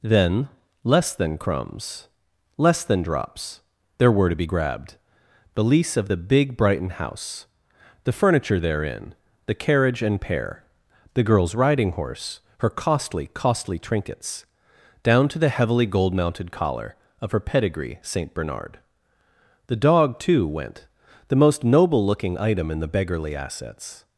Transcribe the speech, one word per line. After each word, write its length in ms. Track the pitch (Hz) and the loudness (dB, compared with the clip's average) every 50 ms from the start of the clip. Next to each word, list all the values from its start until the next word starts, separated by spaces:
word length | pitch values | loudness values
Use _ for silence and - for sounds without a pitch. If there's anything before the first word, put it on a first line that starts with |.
Then, 480 | - 107 110 104 92 85 90 113 139 - - _ _ _ _ _ _ | 2 4 4 6 6 4 2 0 -2 -4 -10 _ _ _ _ _ _
less 300 | 117 135 175 170 - - | 2 4 4 2 0 -2
than 240 | - 90 78 78 | -2 -2 -2 -2
crumbs, 680 | 76 - - 82 67 52 50 50 - - - - - - _ _ _ _ _ _ _ _ _ _ | -4 -4 -4 -4 -4 -6 -8 -12 -14 -14 -14 -14 -16 -18 _ _ _ _ _ _ _ _ _ _
less 260 | - 147 170 165 - - | 2 2 2 2 2 0
than 200 | - 110 92 82 | 0 0 0 0
drops, 580 | 82 78 67 - - _ - - - - - _ _ _ _ _ _ _ - | -2 -2 -4 -4 -8 _ -14 -14 -14 -14 -18 _ _ _ _ _ _ _ 4
there 120 | 123 123 | 4 6
were 180 | 110 101 95 87 | 6 6 4 2
to 60 | 85 | 2
be 120 | 78 85 | 0 -2
grabbed, 500 | 80 92 85 78 71 62 52 71 - - _ _ _ _ _ _ _ _ _ _ _ _ | -2 -2 -2 -2 -2 -4 -6 -12 -18 -20 _ _ _ _ _ _ _ _ _ _ _ _
the 100 | 113 107 | -2 2
lease 320 | 117 143 165 165 - - | 2 2 2 2 0 -4
of 120 | 123 98 | -4 -2
the 120 | 90 101 87 | -2 -4 -4
big 360 | 87 98 131 139 143 139 123 | 0 2 2 2 2 0 0
Brighton 360 | - 110 101 101 71 90 92 | 2 2 2 2 2 -2 -6
house, 560 | 85 - 82 58 - - - - - - - _ _ _ _ _ _ _ _ - _ _ _ | -6 -6 -8 -8 -8 -12 -12 -14 -14 -16 -18 _ _ _ _ _ _ _ _ -20 _ _ _
the 80 | 127 | -6
furniture 480 | 120 - - 196 170 139 - - 107 90 | -2 2 4 4 4 4 2 2 0 0
therein, 540 | 82 82 78 76 76 73 60 50 50 90 - _ _ _ _ _ _ | 0 0 -2 -2 -2 -4 -6 -8 -12 -16 -20 _ _ _ _ _ _
the 80 | - 107 | -6 -6
carriage 480 | _ - - 147 139 131 127 123 117 | _ 0 2 2 4 2 2 0 0
and 180 | 117 107 104 95 | -2 -2 -2 -2
pair, 460 | - - 90 69 55 50 50 - _ _ _ _ _ _ _ _ _ _ _ | -2 -4 -4 -4 -4 -8 -12 -16 _ _ _ _ _ _ _ _ _ _ _
the 100 | 127 113 | 0 4
girl's 300 | 117 110 98 90 85 104 | 4 4 4 4 2 0
riding 380 | 117 127 143 151 131 110 92 | 0 2 2 2 2 0 -2
horse, 480 | 85 - 73 64 - - - - - - _ _ _ _ | -2 -4 -8 -8 -8 -12 -12 -14 -14 -16 _ _ _ _
her 100 | - 110 | -2 -2
costly 600 | - - - 165 156 139 - - - 85 71 - | -2 -2 0 0 0 0 -2 -6 -6 -8 -8 -8
costly 500 | _ - - 127 117 - - - 90 82 | _ -2 0 0 0 0 -4 -6 -8 -8
trinkets; 680 | - - 117 104 - - - _ - - - - - _ _ _ _ _ _ _ _ _ _ _ | -4 -4 -4 -4 -4 -6 -14 _ -12 -12 -12 -12 -16 _ _ _ _ _ _ _ _ _ _ _
down 280 | _ 120 117 123 139 143 | _ 4 4 4 4 2
to 80 | - 160 | 0 0
the 100 | 160 143 | 0 0
heavily 380 | - - 120 110 120 120 120 | 2 0 0 2 2 0 0
gold 280 | 104 98 98 95 95 90 | 2 2 2 2 2 2
mounted 380 | 95 87 85 85 - 90 87 | 0 -2 -2 -4 -6 -10 -12
collar 440 | - - 82 76 64 58 55 53 - _ _ _ _ _ | -6 -4 -4 -4 -4 -6 -8 -12 -14 _ _ _ _ _
of 100 | 113 101 | -8 -4
her 80 | - 104 | -4 -4
pedigree 600 | - - - 139 110 92 80 82 69 58 - - | -2 0 0 0 0 0 -2 -6 -8 -8 -10 -14
Saint 320 | - - - 95 80 - _ | -14 -6 -6 -6 -6 -4 _
Bernard. 460 | - 80 76 65 50 50 - - - _ _ _ _ _ _ _ _ _ _ _ _ _ _ _ _ _ - | -6 -6 -6 -6 -8 -10 -14 -18 -20 _ _ _ _ _ _ _ _ _ _ _ _ _ _ _ _ _ -6
The 80 | 127 | -4
dog 420 | 110 120 147 170 170 156 135 120 - | 2 4 4 6 6 4 2 0 -4
too 300 | - - 175 135 90 76 | 0 2 4 4 2 0
went: 400 | 76 78 67 57 - - - _ _ _ _ _ - - _ _ | -2 -6 -8 -10 -12 -18 -20 _ _ _ _ _ -20 -20 _ _
the 80 | 135 | 4
most 260 | 131 147 151 143 - | 6 6 6 4 2
noble 420 | - 117 123 156 185 175 156 117 101 | 2 4 6 6 4 4 2 0 2
looking 320 | 98 101 - - 92 90 | 0 -2 -2 -2 -4 -4
item 360 | - 104 110 107 90 80 78 | -2 -2 -2 0 0 -2 -4
in 80 | 78 78 | -4 -4
the 80 | 80 76 | -4 -2
beggarly 480 | - 98 95 85 90 80 78 76 73 | -2 -2 -2 -2 -4 -6 -4 -6 -6
assets. 680 | 71 69 - - - 64 58 - _ - - - - _ _ _ | -8 -8 -10 -12 -12 -14 -16 -16 _ -18 -18 -18 -20 _ _ _